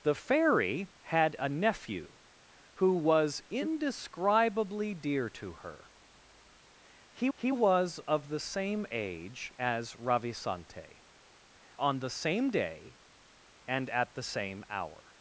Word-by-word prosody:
The 150 -1 +3
Fairy 275 - +3
had 160 -1 +3
a - - -1
nephew 175 +11 -2 0.6
who 185 -1 +5
was 155 -3 +4
indescribably 220 - +1
dear 145 - -2
to 100 -4 -11
her: - - -15 1.2
he 250 +2 0
he 250 0 -1
was 185 -9 +4
of 150 -1 -1
the 150 0 -4
same 200 +4 -2
age 100 -1 -6
as 115 -2 -2
Ravissante, 120 -7 -3 0.7
on 140 -2 +1
the 130 0 -5
same 195 - 0
day 80 - -3 0.7
and 130 +1 -1
at 120 0 0
the 130 - -7
same 100 -2 -4
hour. - - -8
155 Hz, 115 wpm, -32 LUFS, -, 1.2 s, who